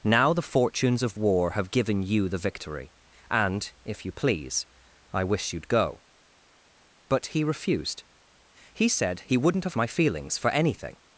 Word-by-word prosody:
Now 115 +9 +6
the 175 - 0
fortunes 125 -3 +2
of 105 -4 -2
war 95 -5 +3
have 95 0 -3
given 110 -4 +1
you 100 -1 +1
the 95 - -2
victory, - - -6 0.4
and, 100 -3 +1
if - - -8
you - - -6
please, 65 -4 0 0.5
I 95 - 0
wish 95 0 -1
you'd - - -9
go.' - - +2 1.1
"But 135 +4 0
he 155 - +2
refused. 155 -1 -2 0.7
He 225 - +3
said 90 - +1
he 130 - +1
wouldn't 180 +8 +2
have 185 - -4
my 115 +1 +1
feelings 145 - 0
for - - +2
anything. - - 0
110 Hz, 160 wpm, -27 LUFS, 95-135 Hz, 1.1 s, Now